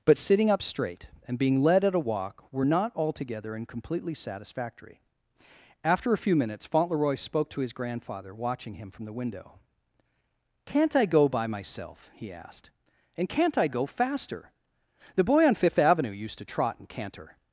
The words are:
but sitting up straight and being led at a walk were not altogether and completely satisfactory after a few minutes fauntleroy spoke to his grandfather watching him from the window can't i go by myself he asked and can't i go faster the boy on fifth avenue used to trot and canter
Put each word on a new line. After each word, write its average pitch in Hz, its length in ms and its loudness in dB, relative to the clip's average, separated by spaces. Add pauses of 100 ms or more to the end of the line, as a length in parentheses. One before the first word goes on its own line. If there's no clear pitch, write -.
but 151 140 6
sitting 214 320 4
up 196 120 2
straight - 460 -6 (200)
and 123 100 -4
being 135 240 4
led 175 220 6
at 196 120 2
a 180 40 2
walk 104 520 -4
were 135 140 0
not 175 320 0
altogether 120 600 -6
and 110 120 -8
completely 165 480 -8
satisfactory - 880 -10 (840)
after 185 300 2
a 196 60 2
few 185 180 2
minutes 110 300 -2
fauntleroy 156 500 2
spoke - 340 -4
to 139 100 -8
his 120 120 -4
grandfather 117 640 -8
watching 120 400 -6
him 98 160 -12
from 110 140 -12
the 107 80 -12
window 113 460 -10 (1040)
can't 302 300 0
i 262 100 4
go 156 220 4
by 117 220 -2
myself 98 640 -10
he 101 180 -12
asked - 400 -16 (460)
and 180 120 -4
can't 320 300 0
i 175 80 2
go 127 200 -2
faster 247 680 -6 (640)
the 185 80 4
boy 294 200 6
on 262 120 6
fifth - 220 4
avenue 151 320 4
used 101 280 -8
to 104 60 -12
trot - 340 -2
and 98 100 -18
canter 101 480 -12 (160)